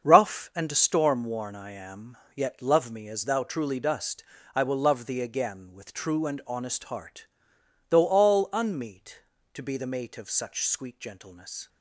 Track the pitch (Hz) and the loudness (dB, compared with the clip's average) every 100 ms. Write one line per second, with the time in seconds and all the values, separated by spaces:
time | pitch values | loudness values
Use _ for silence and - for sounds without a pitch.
0 | 139 175 208 - - 170 160 147 - 170 | 10 8 8 -6 -8 -6 -2 0 2 4
1 | 156 127 117 113 104 101 101 101 95 98 | 4 2 -2 -6 -6 -10 -12 -12 -12 -14
2 | 113 123 _ - 131 - 127 156 120 110 | -16 -20 _ -4 -4 -2 4 4 2 -12
3 | 107 110 113 135 123 160 147 131 143 139 | -10 -8 -2 -2 -2 -4 -2 -2 -2 -4
4 | - - - - - 131 131 139 147 131 | -6 -12 -16 -20 -6 -2 0 2 2 2
5 | 120 127 123 123 120 95 92 90 - - | -2 -6 -4 -4 -4 -6 -18 -18 -14 -8
6 | 160 156 156 143 - 123 123 - - 113 | -2 -2 -2 -6 -6 -6 -6 -8 -6 -10
7 | - - - _ _ _ _ _ _ 165 | -10 -20 -20 _ _ _ _ _ _ 4
8 | 175 190 208 202 196 214 226 165 113 92 | 6 6 6 4 2 -2 -2 -4 -8 -12
9 | - - _ _ _ - 135 135 127 131 | -20 -20 _ _ _ -10 -6 -6 -4 -6
10 | 120 - 101 - 110 - - - 127 - | -8 -12 -6 -6 -6 -6 -6 -6 -8 -12
11 | 113 95 98 90 92 - - _ | -14 -14 -18 -18 -14 -14 -16 _